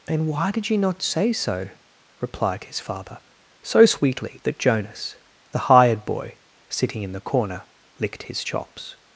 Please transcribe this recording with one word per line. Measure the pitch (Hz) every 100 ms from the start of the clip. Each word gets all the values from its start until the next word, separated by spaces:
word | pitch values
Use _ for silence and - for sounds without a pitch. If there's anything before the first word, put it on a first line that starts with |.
| -
"And | 160 156
why | 147 185
did | 220 208
you | 214
not | 196 180
say | - 160 220
so?" | 226 - 92 98 - _ _ _ _
replied | 120 - 104 92
his | - -
father, | - 95 95 - _ _ _ _
so | - 220
sweetly | 226 - 139 123 104 -
that | - -
Jonas, | 131 110 101 - - - _ _ _
the | 127
hired | - 127 123 110
boy, | - 104 - - _ _ _
sitting | - 120 110
in | 98
the | 95
corner, | - 131 104 92 - _ _ -
licked | 110 -
his | - -
chops. | - - - - - - _